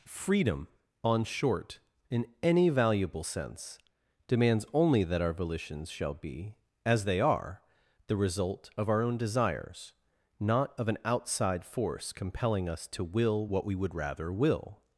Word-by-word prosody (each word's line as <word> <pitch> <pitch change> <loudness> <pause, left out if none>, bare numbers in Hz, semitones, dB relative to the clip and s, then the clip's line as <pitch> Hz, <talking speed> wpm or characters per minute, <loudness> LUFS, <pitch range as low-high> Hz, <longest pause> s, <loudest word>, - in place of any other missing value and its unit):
Freedom, 185 - 0 0.4
on 115 0 +3
short, 115 +1 -1 0.3
in 120 -1 -1 0.2
any 175 +1 +7
valuable 105 - +2
sense, - - -7 0.5
demands 115 -3 +4
only 145 -8 +6
that 90 -1 -1
our 85 -1 +1
volitions 80 -3 -6
shall - - -4
be, 105 +6 -11 0.3
as 115 -3 +4
they 95 -3 +2
are, - - +1 0.5
the 110 - +1
result 100 -1 -1
of 105 +1 -1
our 110 0 +4
own 120 +1 0
desires, 115 - -2 0.5
not 115 +6 +1
of 120 - -2
an 110 - 0
outside 115 -7 0
force - - -4
compelling 100 0 -2
us 80 0 -6
to 100 - -5
will 105 +4 +1
what 100 -1 -1
we 100 -2 -2
would 95 -2 -3
rather 80 +2 -5
will. 105 -4 0
105 Hz, 150 wpm, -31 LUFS, 90-115 Hz, 0.5 s, any